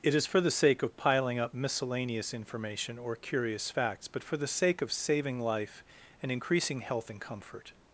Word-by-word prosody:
It 150 -1 +4
is 150 - +5
for 190 - +4
the 170 - +3
sake 140 -5 +5
of - - -2
piling 130 -3 +3
up 120 0 -1
miscellaneous 125 -4 -2
information 110 0 -6
or 120 -1 -5
curious 115 - -2
facts, - - -2
but - - -7
for - - -3
the 145 -2 -3
sake 180 +5 +3
of - - -2
saving 145 -4 +1
life 110 -3 -3 0.4
and 135 - -3
increasing 145 +1 +1
health 115 -1 -4
and 105 -2 -11
comfort. - - -12
125 Hz, 190 wpm, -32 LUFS, 115-145 Hz, 0.4 s, is